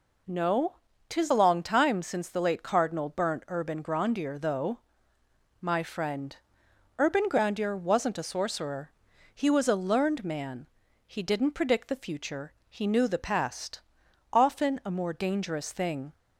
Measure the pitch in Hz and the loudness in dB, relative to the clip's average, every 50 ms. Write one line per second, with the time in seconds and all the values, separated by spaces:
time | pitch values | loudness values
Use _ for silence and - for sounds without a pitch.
0 | _ _ _ _ _ - 180 180 170 175 196 240 302 - - _ _ _ _ _ | _ _ _ _ _ -6 -4 0 2 2 2 2 2 -2 -4 _ _ _ _ _
1 | _ _ - 330 330 302 285 220 196 180 170 170 170 - 220 240 294 302 226 185 | _ _ -2 -2 2 2 6 6 6 6 6 4 0 2 2 4 4 4 2 0
2 | 165 - - 180 170 - - 180 175 175 165 - - - - 180 165 160 165 160 | -2 -4 -6 -6 -6 -4 -4 0 2 2 0 0 -4 2 2 2 4 4 0 -4
3 | 147 151 - - 175 165 156 143 - - 180 175 165 160 156 156 147 - 160 156 | -4 -4 -2 0 0 0 0 -2 -6 -6 -4 -4 -4 -4 -6 -6 -4 -2 -2 0
4 | 185 226 233 196 156 135 143 143 147 160 143 127 139 185 240 - _ _ _ _ | 0 0 0 -2 -2 -6 -6 -2 -2 -2 0 0 -2 -4 -4 -6 _ _ _ _
5 | _ _ _ _ _ _ _ _ _ _ _ _ - 175 170 165 165 - - - | _ _ _ _ _ _ _ _ _ _ _ _ -4 -2 -2 -2 -2 -4 -6 -4
6 | 160 151 143 139 139 139 - - _ _ _ _ _ _ _ _ _ _ _ - | -4 -4 -4 -6 -8 -10 -12 -18 _ _ _ _ _ _ _ _ _ _ _ 0
7 | 277 330 - 392 415 381 294 254 214 208 208 196 214 208 202 190 175 170 202 240 | 0 2 2 2 0 2 2 2 2 2 0 -2 -2 -4 -4 -4 2 2 2 2
8 | - 254 - - 156 - - 180 190 220 - - 165 143 143 135 147 - _ _ | 2 -2 -4 -4 -8 -6 -4 -4 -2 -2 -4 -6 -6 -6 -6 -8 -8 -12 _ _
9 | _ _ _ _ - _ _ - 269 285 285 285 269 254 214 190 185 185 208 247 | _ _ _ _ -20 _ _ 0 2 4 4 4 4 4 2 2 2 2 2 2
10 | 285 311 311 285 190 170 156 147 139 135 127 120 147 _ _ _ _ _ _ _ | 2 2 0 -2 -2 -4 -4 -4 -4 -6 -8 -10 -14 _ _ _ _ _ _ _
11 | _ _ - 214 185 - 208 202 254 294 285 - 330 247 240 226 - - 269 - | _ _ -8 -8 -2 -2 0 2 2 -2 0 -2 2 2 2 2 2 -6 -8 -8
12 | - - 151 143 - - 156 139 143 151 _ _ _ _ - - 214 202 214 233 | -6 -8 -8 -8 -8 -8 -8 -8 -10 -12 _ _ _ _ -8 -4 -2 2 2 2
13 | 254 233 185 - - - 214 180 139 120 - - - - - - _ _ _ _ | 2 2 0 -4 -2 0 0 0 0 -2 -4 -10 -12 -14 -14 -16 _ _ _ _
14 | _ _ _ _ _ _ - 226 254 285 - - 294 277 269 262 _ 202 180 180 | _ _ _ _ _ _ 4 4 4 4 4 0 0 0 0 -2 _ -4 -2 -2
15 | 180 170 165 - 190 185 196 202 185 170 160 151 - - - - 185 175 156 139 | -2 -2 -2 -2 -2 0 0 -2 -2 -2 -4 -4 -6 -6 -4 -2 -2 -2 -2 -4
16 | 131 151 - _ _ _ _ | -8 -10 -14 _ _ _ _